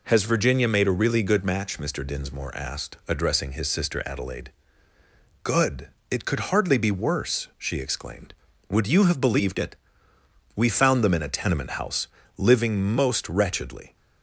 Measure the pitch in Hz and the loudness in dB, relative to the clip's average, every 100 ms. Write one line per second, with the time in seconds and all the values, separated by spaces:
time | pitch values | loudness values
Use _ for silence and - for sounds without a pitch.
0 | - 113 101 113 117 131 117 104 95 90 | 4 2 4 2 2 2 2 4 2 4
1 | 113 117 98 104 98 92 95 - 73 - | 2 2 2 2 2 -2 -4 -8 -8 -6
2 | 69 71 67 69 67 - 65 71 - - | -6 -6 -6 -8 -10 -8 -8 -8 -10 -12
3 | - 76 80 - 69 69 71 - 69 73 | -6 -2 0 0 -4 -6 -4 -4 -4 -6
4 | - 67 64 62 62 _ _ _ _ _ | -6 -8 -8 -10 -14 _ _ _ _ _
5 | _ _ _ _ - 147 135 69 - _ | _ _ _ _ -2 2 0 -2 -14 _
6 | _ 123 - 131 - 196 185 131 107 95 | _ -6 -4 -4 0 0 4 2 2 0
7 | 120 170 - - - _ - 71 64 - | 0 -2 -4 -8 -8 _ -6 -6 -6 -8
8 | 60 57 - - _ _ _ 104 104 175 | -8 -14 -18 -20 _ _ _ -2 4 4
9 | 185 147 123 110 98 - 85 - _ _ | 6 4 2 2 0 -2 -6 -8 _ _
10 | _ _ _ _ _ - 117 - 135 131 | _ _ _ _ _ 0 0 4 4 4
11 | 107 85 73 - 101 78 62 - 52 - | 4 2 -2 -2 0 0 -2 -8 -6 -6
12 | - _ _ - 98 123 113 101 98 120 | -8 _ _ -2 4 4 4 0 0 2
13 | 135 - - 90 95 - 62 - - _ | 0 0 -2 0 0 -2 -8 -12 -16 _
14 | _ _ | _ _